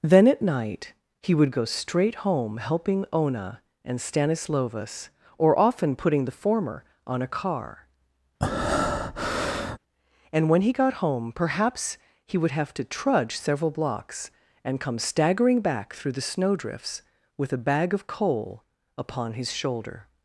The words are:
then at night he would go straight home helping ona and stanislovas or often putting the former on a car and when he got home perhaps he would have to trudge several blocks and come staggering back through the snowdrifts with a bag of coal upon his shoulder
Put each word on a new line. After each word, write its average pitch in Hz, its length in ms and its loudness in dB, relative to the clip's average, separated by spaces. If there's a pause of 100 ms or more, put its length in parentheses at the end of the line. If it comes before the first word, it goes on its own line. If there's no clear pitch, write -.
then 185 240 10
at 277 140 6
night 117 520 -2 (280)
he 180 120 4
would 151 160 6
go 123 140 0
straight 180 520 -2
home 120 420 -2
helping 170 540 -2
ona 120 500 -2 (220)
and 123 140 -4
stanislovas 135 1080 -2 (300)
or 156 200 6
often 185 380 4
putting 147 280 2
the 127 140 -6
former 202 460 -2 (200)
on 123 160 -4
a 127 60 -2
car 127 640 -6 (2500)
and 160 180 2
when 170 120 6
he 226 100 2
got 262 320 0
home 120 280 -2
perhaps 170 680 -2 (280)
he - 120 -2
would 160 120 2
have 147 240 -4
to 135 100 -4
trudge 160 520 0
several 151 340 0
blocks - 600 -6 (320)
and 131 160 -2
come 123 180 -4
staggering 202 640 2
back 143 340 -4
through - 160 -6
the 131 100 -6
snowdrifts - 840 -4 (360)
with 139 140 -2
a 123 120 -4
bag 156 300 2
of - 140 -6
coal 113 560 -2 (340)
upon 117 360 -6
his 120 180 -6
shoulder - 560 -6 (180)